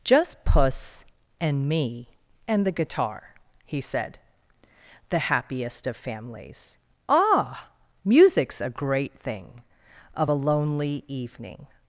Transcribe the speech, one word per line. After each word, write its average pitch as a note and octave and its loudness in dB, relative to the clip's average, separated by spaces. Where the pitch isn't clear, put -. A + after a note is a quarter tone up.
"Just D4 2
puss - 4
and C#3+ -2
me A#2+ -4
and G3+ 2
the F#3+ 2
guitar," C3 -4
he C#3+ -6
said. - -6
"The E3 -2
happiest B2+ -4
of A#2 -6
families. A2 -14
Ah! D4 0
Music's A#3 4
a A2+ -2
great C3+ -2
thing A2+ -12
of D3 0
a D3+ 2
lonely D3 -2
evening." B2 -12